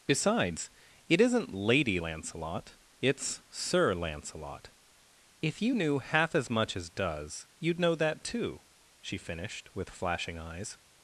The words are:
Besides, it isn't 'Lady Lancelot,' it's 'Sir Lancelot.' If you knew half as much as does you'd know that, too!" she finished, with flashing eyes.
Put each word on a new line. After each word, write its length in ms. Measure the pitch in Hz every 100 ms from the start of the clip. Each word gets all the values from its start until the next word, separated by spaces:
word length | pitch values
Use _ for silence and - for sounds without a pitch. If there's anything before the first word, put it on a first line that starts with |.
| -
Besides, 600 | 139 202 226 98 80 - - - - -
it 120 | 170
isn't 320 | 240 240 -
'Lady 460 | 95 117 135 131 90
Lancelot,' 760 | 82 78 - 85 80 90 - - - _
it's 420 | 123 139 - - -
'Sir 460 | - - 180 147
Lancelot.' 760 | 87 85 76 - 80 73 69 - - _ _ _ _ _ _
If 200 | 156 -
you 160 | 220
knew 260 | 247 160 139
half 360 | - 156 160
as 140 | 165 120
much 280 | 110 107 95
as 120 | 85
does 580 | - 95 76 76 - - _
you'd 220 | 160 170
know 140 | 175
that, 280 | 160 156 156
too!" 380 | - 240 147 - - _ _ _
she 160 | - 98
finished, 580 | - 82 95 - -
with 160 | 101 87
flashing 480 | - 92 85 - 82
eyes. 400 | 82 82 107 - _ _